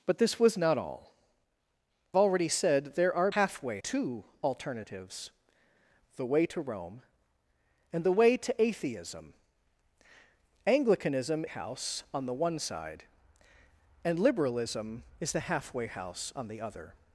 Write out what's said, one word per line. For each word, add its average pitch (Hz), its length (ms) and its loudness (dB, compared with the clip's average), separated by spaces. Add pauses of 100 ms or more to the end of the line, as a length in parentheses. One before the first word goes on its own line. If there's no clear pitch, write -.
But 185 120 2
this 226 220 2
was 226 180 6
not 165 200 4
all. 80 360 -8 (1040)
Already 185 320 6
said, 143 460 2
there 175 200 2
are 180 200 2
halfway 135 480 0
two 151 420 -4 (180)
alternatives, 110 880 -8 (840)
the 135 80 -4
way 147 220 4
to - 140 -6
Rome, 107 400 -8 (920)
and 170 120 -4
the 180 80 4
way 233 260 6
to - 240 -2
Atheism: 101 720 -2 (1300)
Anglicanism 180 800 2
house - 640 -8
on 135 140 -4
the 123 80 -4
one 165 240 0
side, 80 460 -8 (1000)
and 165 140 0
Liberalism 123 840 0 (160)
is 160 120 -4
the 160 160 -4
halfway 135 380 -4
house - 480 -10
on 123 140 -8
the 107 120 -12
other. 95 360 -12 (180)